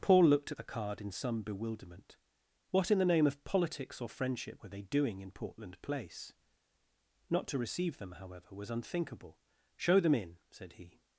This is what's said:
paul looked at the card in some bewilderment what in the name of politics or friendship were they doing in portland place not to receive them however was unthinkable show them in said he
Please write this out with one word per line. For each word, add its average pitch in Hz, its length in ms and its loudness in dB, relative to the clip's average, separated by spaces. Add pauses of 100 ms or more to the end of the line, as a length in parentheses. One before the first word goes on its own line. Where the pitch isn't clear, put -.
paul 185 240 8
looked 143 260 4
at 147 60 -6
the - 80 -12
card 104 380 -6
in 101 100 -6
some 113 320 -4
bewilderment 104 720 -8 (540)
what 190 200 2
in 196 80 6
the 185 60 4
name 165 220 6
of - 160 0
politics - 580 -2
or 120 80 -6
friendship - 540 -6
were 101 80 -12
they 98 140 -8
doing 113 380 0
in 95 100 -10
portland 95 520 -10
place 131 520 -8 (960)
not 170 200 0
to 139 100 -4
receive 156 380 -4
them 92 160 -10
however 92 400 -14
was 101 180 -8
unthinkable 117 680 -6 (380)
show 185 220 4
them 165 160 4
in 87 220 -4 (140)
said 90 220 -16
he - 280 -20 (180)